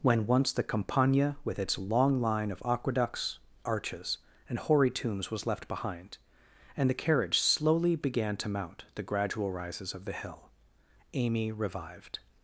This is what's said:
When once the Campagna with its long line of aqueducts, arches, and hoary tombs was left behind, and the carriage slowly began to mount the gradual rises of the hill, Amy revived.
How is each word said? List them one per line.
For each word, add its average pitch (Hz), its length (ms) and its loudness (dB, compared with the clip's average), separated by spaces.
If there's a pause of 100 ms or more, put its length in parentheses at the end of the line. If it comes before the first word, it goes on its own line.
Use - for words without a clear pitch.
When 117 240 4
once 127 260 4
the - 120 0
Campagna 135 800 2
with 101 160 -2
its 98 180 -2
long 123 440 2
line 110 280 0
of 92 160 -6
aqueducts, 123 720 0 (280)
arches, 104 520 -4 (300)
and 123 100 -4
hoary 139 320 4
tombs 104 400 -4
was 107 160 -6
left 110 220 -2
behind, 92 500 -8 (600)
and 131 120 4
the 123 40 2
carriage 131 460 2
slowly 165 580 2
began 110 400 0
to - 100 -6
mount 98 380 -4 (100)
the 101 80 -6
gradual 101 480 0
rises 90 420 -6
of 98 120 -12
the 101 80 -4
hill, - 360 -10 (640)
Amy 113 380 2
revived. 92 680 -6 (240)